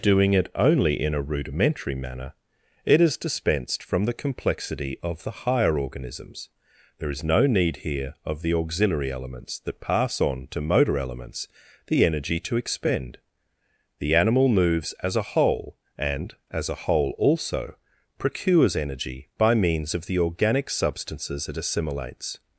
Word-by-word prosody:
Doing 100 -1 +5
it 95 -3 +3
only - - +4
in 75 0 0
a 75 - 0
rudimentary 70 -1 -1
manner, 65 0 -8 0.5
it - - +7
is 165 -7 +5
dispensed 60 - -1
from 95 +3 0
the 120 - 0
complexity 75 - -3
of 85 -1 -5
the 110 - -8
higher 125 -11 +3
organisms; 65 -2 -7 0.5
there 75 - -4
is 70 +3 -7
no 80 - +4
need 95 -11 +2
here 70 -3 -5
of 75 0 -4
the 85 0 +1
auxiliary 80 -3 0
elements 65 -1 -8
that - - -8
pass - - 0
on 65 -1 -1
to - - -5
motor 75 -1 +4
elements 60 -2 -6 0.4
the - - +4
energy 80 +1 +1
to 105 +6 -2
expend; 65 - -2 0.8
the 75 +3 +2
animal 115 +10 +5
moves 85 - +2
as - - -1
a - - -2
whole, - - +2 0.2
and, 70 -1 -3
as - - -3
a - - -7
whole 75 -3 +2
also, - - +1 0.4
procures 170 - +3
energy 65 -3 -5
by 110 +2 +5
means 80 -7 +1
of 85 0 -4
the 95 -1 -2
organic 110 +11 +1
substances 70 0 -3
it - - -7
assimilates. 70 -5 -4
80 Hz, 150 wpm, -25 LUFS, 70-100 Hz, 0.8 s, it